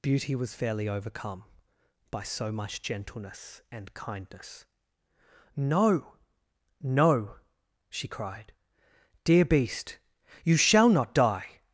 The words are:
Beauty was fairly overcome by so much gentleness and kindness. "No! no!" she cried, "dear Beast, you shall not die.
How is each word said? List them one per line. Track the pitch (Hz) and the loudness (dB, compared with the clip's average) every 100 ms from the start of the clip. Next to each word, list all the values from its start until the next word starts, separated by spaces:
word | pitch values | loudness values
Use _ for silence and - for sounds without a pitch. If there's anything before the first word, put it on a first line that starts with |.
Beauty | 139 135 - | 0 0 -2
was | 131 123 | -4 -6
fairly | - 117 107 104 | -4 -4 -2 -2
overcome | 101 104 - 104 95 - - _ _ _ _ _ | -4 -6 -10 -10 -12 -16 -20 _ _ _ _ _
by | 107 | -10
so | 95 - 107 | -8 -6 -6
much | 110 104 - | -4 -6 -8
gentleness | - 104 101 113 98 - - - _ | -8 -8 -8 -12 -14 -16 -20 -20 _
and | 113 98 | -16 -16
kindness. | - - 98 95 185 - - _ _ _ _ _ _ _ _ _ - | -14 -10 -10 -12 -18 -20 -20 _ _ _ _ _ _ _ _ _ -6
"No! | 139 165 220 170 - _ _ _ _ _ _ _ | -2 2 2 2 -4 _ _ _ _ _ _ _
no!" | 131 131 160 131 104 - _ _ _ _ _ | -2 4 4 2 -2 -14 _ _ _ _ _
she | - 117 | -12 -10
cried, | - 101 104 107 _ _ _ _ _ _ _ | -10 -10 -12 -18 _ _ _ _ _ _ _
"dear | - 170 | 4 4
Beast, | 175 151 117 - - - _ _ _ - | 6 2 2 -6 -14 -18 _ _ _ -6
you | 165 160 | 2 4
shall | - 214 233 | 6 6 8
not | 175 113 | 6 4
die. | - 120 95 - - _ | 4 2 2 -10 -20 _